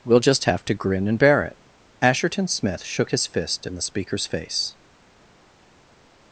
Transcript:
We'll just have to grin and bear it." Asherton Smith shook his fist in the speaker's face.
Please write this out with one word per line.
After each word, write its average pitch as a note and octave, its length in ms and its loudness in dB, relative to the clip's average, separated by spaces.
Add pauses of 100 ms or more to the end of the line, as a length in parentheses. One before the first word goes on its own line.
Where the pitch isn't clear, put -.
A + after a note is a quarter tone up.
We'll B2 160 6
just C3+ 260 2
have F2+ 200 0
to A#2 80 -2
grin G2 340 -2
and A2 120 0
bear C#3 240 6
it." - 160 -10 (420)
Asherton E3+ 480 2
Smith - 340 -4
shook - 280 -2
his - 160 -2
fist - 400 -6
in F2+ 80 -8
the F2 80 -8
speaker's - 420 -6
face. - 520 -8 (1500)